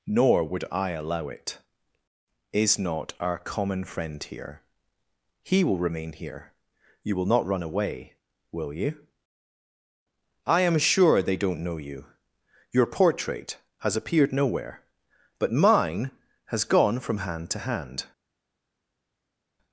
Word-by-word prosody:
"Nor - - +5
would - - -5
I 95 0 -1
allow 80 +1 -4
it. - - -8 0.9
Is 105 0 +4
not 85 -5 -4
our 90 0 -2
common 95 -1 -3
friend 80 -5 -7
here? - - -11 0.8
He 190 0 +3
will 100 - +2
remain 80 -2 -3
here. 80 - -12 0.5
You 105 - -2
will 90 0 -1
not 115 +2 +4
run 95 -1 -1
away, 95 +5 -4 0.4
will 70 - -6
you? 145 - -4 1.4
I 170 +2 +4
am 170 -3 +4
sure 165 - +6
they 95 0 -1
don't 90 -4 -2
know 85 -1 -4
you. 70 -3 -11 0.6
Your - - +4
portrait - - +1 0.2
has 105 -1 0
appeared 140 +4 +2
nowhere, 135 -2 -1 0.5
but - - 0
mine 105 +11 +4 0.3
has - - 0
gone 115 +5 +4
from 115 -4 -3
hand 85 -3 -6
to - - 0
hand. 65 +1 -5
95 Hz, 130 wpm, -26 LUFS, 85-115 Hz, 1.4 s, sure